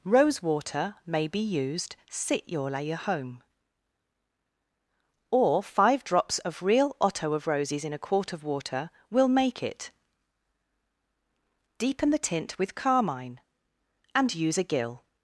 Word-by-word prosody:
Rose 265 +8 +5
water 155 +3 -2
may 155 -2 -1
be 200 +6 -4
used; 170 -6 -2
sit 290 - -2
your 140 -6 -4
layer 145 +4 -4
home 130 -11 -5 1.9
or 245 -6 +5
five 240 +7 +4
drops 180 - +2
of 175 -1 -7
real 265 +9 +4
Otto 165 -6 +1
of 155 0 -3
Roses 145 -1 -1
in 150 -1 -5
a - - -5
quart 195 +3 -1
of 160 -3 -10
water 140 0 -4 0.2
will 260 +4 +5
make 260 -1 +3
it; - - -7 1.9
deepen 275 +6 +1
the 305 - +4
tint 170 - -3
with 190 +2 -2
carmine, 135 - 0 0.8
and 260 -3 +4
use 160 +2 0
a 185 - +2
gill. 120 -7 -3
175 Hz, 135 wpm, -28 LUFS, 150-245 Hz, 1.9 s, Rose